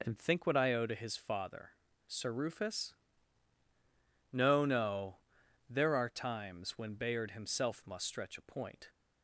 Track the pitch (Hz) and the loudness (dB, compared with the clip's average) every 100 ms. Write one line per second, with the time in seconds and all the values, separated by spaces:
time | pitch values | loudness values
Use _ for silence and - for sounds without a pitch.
0 | - 107 - 175 - 139 131 120 113 107 | -2 -2 2 2 4 4 6 4 2 -2
1 | 113 - - 104 92 - - _ _ _ | -4 -6 -2 -2 -2 -8 -14 _ _ _
2 | _ - 127 117 156 165 214 214 - - | _ -4 -2 -2 -4 -2 -4 -2 -8 -12
3 | _ _ _ _ _ _ _ _ _ _ | _ _ _ _ _ _ _ _ _ _
4 | _ _ _ 127 131 147 143 127 107 101 | _ _ _ 4 6 6 6 4 2 0
5 | 98 - _ _ _ _ - 123 156 139 | -4 -10 _ _ _ _ -6 2 4 4
6 | 120 - 127 113 101 90 90 - 110 104 | 0 -2 -4 -4 -6 -8 -10 -6 -8 -4
7 | 120 117 110 95 101 - 123 - - 92 | -2 0 -2 -6 -4 0 0 -2 -10 -6
8 | - - 95 - - 139 113 - - _ | -6 -6 -8 -10 -10 -8 -8 -10 -20 _
9 | _ _ | _ _